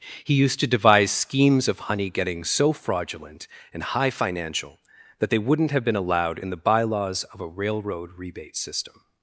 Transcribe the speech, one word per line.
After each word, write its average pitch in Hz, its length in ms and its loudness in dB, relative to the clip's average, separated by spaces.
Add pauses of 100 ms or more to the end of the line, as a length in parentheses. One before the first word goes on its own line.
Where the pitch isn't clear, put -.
(240)
He 147 100 0
used 135 260 4
to 139 80 0
devise 104 440 6
schemes 135 560 4
of 101 120 -2
honey 101 300 -2
getting 90 340 -4
so 147 300 2
fraudulent 80 760 -6 (260)
and 82 100 -6
high 135 260 0
financial 85 720 -4 (400)
that - 100 0
they 120 80 2
wouldn't 143 340 0
have 139 120 0
been 113 120 0
allowed 87 440 0
in 95 120 -8
the 90 80 -6
bylaws 107 680 0
of - 160 -18
a 87 60 -8
railroad 95 720 -6
rebate 87 380 -14
system. - 480 -10 (200)